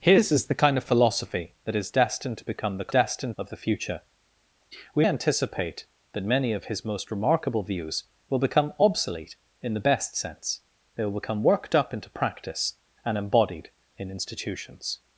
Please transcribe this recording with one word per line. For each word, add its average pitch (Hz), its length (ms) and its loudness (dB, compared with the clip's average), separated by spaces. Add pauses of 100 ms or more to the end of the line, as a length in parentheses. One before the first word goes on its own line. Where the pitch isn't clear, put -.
His 196 300 6
is 143 160 2
the 147 80 0
kind 139 240 4
of 123 40 -4
philosophy 117 680 2 (120)
that 110 100 -2
is 101 160 -2
destined 123 480 0
to - 60 -20
become 101 340 -4
the 98 120 -6
destined 123 480 0
of 98 120 -6
the - 80 -10
future. 98 420 -2 (960)
We 151 80 4
anticipate 127 840 -2 (260)
that 90 100 -4
many 120 300 2
of 98 120 -4
his - 200 -6
most 107 260 -6
remarkable 113 520 0
views 90 420 -6 (240)
will 131 100 0
become 147 400 2
obsolete 98 580 0 (260)
in 117 100 -2
the 107 80 -2
best - 340 0
sense: - 460 -8 (360)
they 113 80 -2
will 104 140 -2
become 107 240 -4
worked - 320 2
up 147 200 2
into - 160 -10
practice, - 640 -4 (320)
and 107 100 0
embodied 101 540 2 (260)
in 95 140 -8
institutions. - 880 -8 (180)